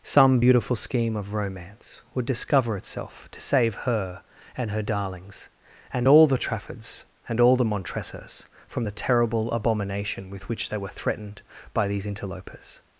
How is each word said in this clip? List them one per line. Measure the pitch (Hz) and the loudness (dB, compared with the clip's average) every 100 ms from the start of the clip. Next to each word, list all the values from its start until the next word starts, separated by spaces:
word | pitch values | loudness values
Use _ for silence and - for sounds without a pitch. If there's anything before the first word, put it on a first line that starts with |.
Some | - - 135 131 | 4 6 6 6
beautiful | 123 123 - 123 | 6 4 2 -2
scheme | - 120 117 107 | 0 -2 -2 -4
of | 101 | -4
romance | 104 101 92 87 104 - - _ | -4 -4 -6 -14 -18 -18 -18 _
would | 127 | -6
discover | 120 120 - 139 117 101 | -2 -2 2 2 2 -4
itself | - - 95 - - | -4 -8 -8 -14 -18
to | - | -6
save | - 139 117 - | 0 2 2 0
her | - 113 95 90 _ - - | -2 0 -2 -8 _ -20 -14
and | - 113 | -6 -2
her | 107 | -2
darlings, | 107 101 98 90 95 - - _ _ - - | -2 -2 -2 -6 -12 -14 -16 _ _ -20 -6
and | 123 | 0
all | 123 151 156 | 6 8 8
the | 135 | 4
Traffords | - 107 - 107 - - - _ - | 0 -4 -6 -10 -8 -8 -10 _ -4
and | 117 | 4
all | 120 127 | 4 6
the | |
Montressors | 113 104 90 107 - 92 - - - - - | 2 0 -4 -4 -6 -8 -12 -14 -14 -20 -10
from | 135 | -4
the | 110 | -4
terrible | - - 120 120 113 113 | -2 2 2 2 0 0
abomination | 117 117 107 98 101 104 - 95 | 0 2 0 0 -4 -4 -8 -8
with | 98 - | -10 -6
which | 113 - | -6 -4
they | 107 | -4
were | 98 | -6
threatened | - 127 110 104 101 _ - - | -4 -4 -4 -8 -12 _ -20 -6
by | - 101 | -2 0
these | 101 101 | -2 -4
interlopers. | 101 98 90 - - - - _ | -6 -6 -8 -10 -16 -16 -16 _